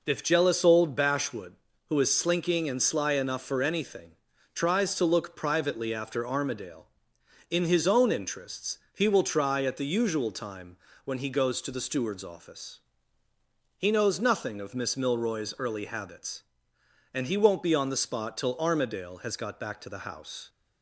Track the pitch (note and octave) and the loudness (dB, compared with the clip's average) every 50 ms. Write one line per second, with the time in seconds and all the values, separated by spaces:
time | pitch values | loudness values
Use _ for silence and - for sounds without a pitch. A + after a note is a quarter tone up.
0 | _ - C#3 - - - E3+ E3+ F3+ F3+ D#3+ - - F3 E3+ E3+ F3 D#3 B2+ C3+ | _ -2 -4 -2 2 2 4 6 6 4 4 6 8 8 8 8 6 4 0 0
1 | C#3+ C#3+ C#3+ C#3+ - - - A2 F#2 F2+ F2+ _ _ _ _ _ _ _ D#3 C#3+ | 2 2 2 0 -2 -4 -6 -8 -10 -10 -16 _ _ _ _ _ _ _ 2 2
2 | C3+ - - - - E3+ F3 F3 - F3 E3+ E3+ E3 D3 B2+ C3 - - - D3+ | 2 2 2 0 2 0 0 0 0 0 0 0 0 -2 -2 -2 -2 0 0 0
3 | D3 D3 D3 C#3 C3 C3+ C3 B2+ - - C#3 B2+ C3 D#3 E3+ E3 C#3 - - F#2 | 0 2 2 0 0 0 -2 -4 -4 -2 0 0 0 0 0 -2 -6 -6 -12 -16
4 | E2+ E2 - _ _ _ _ _ _ _ _ - E3 E3+ F3+ G3 G3+ F#3 - - | -18 -18 -20 _ _ _ _ _ _ _ _ 0 2 2 2 2 0 0 0 0
5 | F3+ E3 E3+ E3+ - - - - - D3 D3+ D#3+ C#3+ C#3 A#2 A2+ A2+ A2+ A2 A2 | 2 4 4 2 2 -2 -12 -6 -2 0 0 0 0 -2 -4 -4 -4 -4 -2 -4
6 | A2 - - A#2+ A#2 B2 C3 C#3 C#3+ C#3 A#2 G2+ G2 F2 D#2+ D#2+ - _ _ _ | -6 -4 -4 -6 -4 -2 -2 -2 -2 -2 -4 -6 -8 -14 -14 -18 -20 _ _ _
7 | _ _ _ _ _ _ - - - _ E3+ F3 F3+ E3 F3+ E3+ C#3+ F3 G#3 B3 | _ _ _ _ _ _ -20 -20 -8 _ -2 0 2 4 2 4 4 4 6 6
8 | B3+ A3+ D#3 G#2+ G2 - - F#2+ F2 - - - - - - _ _ _ _ - | 6 4 2 0 -2 -8 -10 -12 -12 -14 -16 -12 -10 -10 -10 _ _ _ _ 2
9 | G3 G#3+ G3 F#3+ F3+ - - D#3 C#3+ C#3 C#3 C#3 C3+ C3 B2+ - C#3 C#3+ E3+ A3 | 2 4 4 4 2 2 0 0 2 2 0 0 0 -2 -2 -4 -4 -2 0 0
10 | A#3+ G3+ D#3 D3+ B2 A2 G#2 - A#2 G#2 G2 F#2 F2+ F2+ F2 _ _ - - - | 0 2 0 0 -2 -2 -4 -6 -10 -10 -10 -12 -14 -16 -18 _ _ -20 -20 -14
11 | _ - C3+ B2 C3+ C3+ B2+ C#3 C3+ B2+ A#2+ - - - B2+ B2+ - - - C#3+ | _ -6 -4 -4 -4 -2 0 2 2 2 0 -2 -6 -6 -8 -8 -8 -2 -2 -2
12 | A#2+ A2 G2+ F#2+ F#2+ F2 E2+ E2 - - E2+ - - - - - _ _ _ _ | -2 -2 -4 -6 -10 -12 -14 -14 -18 -20 -18 -16 -16 -16 -18 -20 _ _ _ _
13 | _ _ _ _ _ _ _ _ _ _ _ _ _ _ _ _ - G3+ A3 G#3+ | _ _ _ _ _ _ _ _ _ _ _ _ _ _ _ _ 0 2 2 4
14 | G#3 G3+ E3+ D3+ A3 B3 A3 - - B2+ G#2+ G2+ G2+ G2 - B2 A#2+ - - C3+ | 4 2 2 2 2 0 0 0 -2 -8 -6 -6 -10 -6 -4 -4 -2 -2 -2 0
15 | C3 B2+ A#2+ A#2 A#2 A2+ A2 A2 G#2+ G#2 - - C3 A#2+ A2 G#2+ G2+ F#2 A#2 A2 | 0 0 0 2 0 -2 -2 -4 -6 -8 -6 -6 -6 -4 -4 -6 -6 -6 -8 -8
16 | G2+ F2+ E2+ - - - - - _ _ _ _ _ _ _ _ _ _ _ _ | -8 -10 -14 -14 -12 -12 -12 -12 _ _ _ _ _ _ _ _ _ _ _ _
17 | _ _ - C3 B2+ B2+ F#3+ G3+ G#3 G#3 G3 - - E3+ D#3 C#3+ C3+ C3 C3+ B2+ | _ _ -6 -6 -2 -2 2 6 6 6 6 6 2 2 2 2 2 0 -2 -4
18 | - - C3+ A2+ G#2+ A2+ - - - B2+ B2 B2 D#3+ E3 E3 D3+ C3+ A2+ G#2 F#2+ | -4 -2 -2 -4 -4 -4 -4 -2 -2 -2 0 0 0 0 2 2 0 0 -2 -8
19 | F2+ F2 F2+ F#2 - A#2 - - A#2 G#2 G2+ - A#2 G#2+ G#2 - - - G2+ F#2+ | -8 -10 -12 -10 -8 -8 -6 -6 -6 -8 -8 -8 -8 -10 -10 -10 -10 -12 -12 -10
20 | - G2+ E2+ D#2 D2+ - - - - - _ _ _ _ _ _ | -10 -10 -12 -12 -14 -14 -14 -14 -16 -18 _ _ _ _ _ _